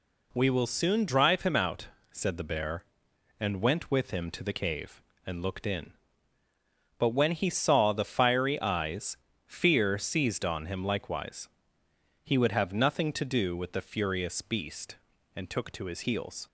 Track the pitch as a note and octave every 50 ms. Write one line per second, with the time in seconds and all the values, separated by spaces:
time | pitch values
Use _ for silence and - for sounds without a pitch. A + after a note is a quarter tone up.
0 | _ _ _ _ _ _ - B2 C3 C3+ B2+ B2+ B2 - - - - F3 G3+ A3+
1 | A3 E3 B2+ C3+ C#3 D#3 F#3 - - F#3 D3+ A#2+ F#2+ E2+ - - - - - _
2 | _ _ - - - G2+ E2+ E2+ E2 D#2 E2+ D#2 D#2 D2+ E2 F2 _ _ _ _
3 | _ _ _ _ _ _ _ _ G#2+ G2+ G2+ F#2 G2 B2 D3 E3+ - - C#3 C3+
4 | B2+ - - F2+ E2+ E2 - - F#2+ G2+ - - G2+ F2 D#2 C#2+ C#2 - - -
5 | _ _ _ _ _ F#2+ F2+ F2 F2 F#2+ - - - G#2 F#2+ E2+ - - - _
6 | _ _ _ _ _ _ _ _ _ _ _ _ _ _ _ _ _ _ _ _
7 | B2 A#2 A2+ C3+ D3 D#3+ E3+ - G3+ F3+ - - - - D3 B2+ G#2+ G#2 G2+ G#2
8 | - - - - B2+ B2 B2 B2+ C3 C3+ C#3+ - - G2+ F2+ E2+ D#2 D#2 D#2+ G#2
9 | - - - _ _ _ _ _ _ _ - - - F3 D#3+ B2 G#2 G2 G2 G#2+
10 | - - - E3 C#3+ A#2 G2 - - F2 E2 D#2 D#2 F2 F#2+ F#2 F#2 G2 G2+ G2+
11 | - - F2 D2+ - - - - - _ _ _ _ _ _ _ _ _ _ _
12 | _ _ _ _ _ - C#3+ B2+ A#2+ A2+ G2+ A2 G2+ F#2 G2 G#2+ B2+ C#3+ - -
13 | E3 D#3 D3 - D3 C3 B2+ B2 G2 F2+ F2 F2 F2+ - - F#2+ - - - A2
14 | G#2 G2 F#2+ F#2 F2+ E2+ - - - _ A#2 G#2+ D#2+ D2 - - - - - _
15 | _ _ _ _ _ _ _ F#2+ F2+ - - C3 A2+ - - - G2+ F2+ E2+ -
16 | - B2+ A#2 E2+ - - - - - _